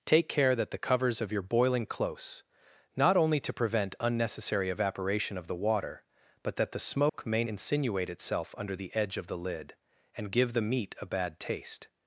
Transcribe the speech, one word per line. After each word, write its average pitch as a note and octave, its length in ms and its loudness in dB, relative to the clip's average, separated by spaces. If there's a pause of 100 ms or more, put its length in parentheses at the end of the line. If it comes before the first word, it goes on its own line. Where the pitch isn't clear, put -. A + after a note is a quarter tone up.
Take D#3+ 220 4
care C3 280 4
that A2+ 160 -2
the G#2+ 60 -6
covers B2+ 440 0
of G#2 100 -2
your G#2 100 0
boiling A#2+ 460 2
close, - 560 -2 (520)
not D#3 200 4
only D#3+ 240 4
to - 140 -4
prevent G#2 460 0
unnecessary A2 720 0
evaporation G2 680 -2
of F2 100 -8
the F2+ 80 -2
water, F#2 480 -2 (400)
but G#2+ 120 -2
that A2+ 160 0
the G2+ 80 -4
smoke - 460 0
may A2+ 220 2
insinuate G#2 600 0
itself F2 480 -2
under G2 180 -4
the F#2 180 -8
edge G#2+ 240 0
of F2+ 80 -6
the F#2 120 -4
lid, F2 360 -6 (420)
and G#2 160 -6
give A#2+ 220 4
the A#2 80 2
meat A2 380 -2
a G#2 60 -6
bad F2+ 340 -4
taste. - 480 -6 (180)